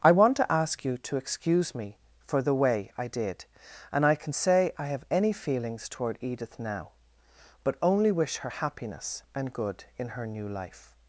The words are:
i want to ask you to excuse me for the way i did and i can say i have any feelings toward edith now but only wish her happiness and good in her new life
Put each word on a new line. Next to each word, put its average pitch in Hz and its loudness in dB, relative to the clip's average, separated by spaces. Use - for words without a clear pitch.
i 160 10
want 208 8
to - 2
ask 160 0
you 127 0
to - -4
excuse 165 0
me 104 -8
for 139 0
the 139 2
way 123 2
i 123 -4
did 110 -4
and 143 0
i 151 6
can 151 -8
say 185 2
i 147 -6
have 139 -6
any 202 2
feelings 120 -4
toward 117 -4
edith 120 -8
now 104 -6
but - 0
only 202 4
wish 165 0
her 131 -8
happiness - -8
and 135 -4
good 104 -4
in 120 -6
her 117 -8
new 107 -6
life 95 -10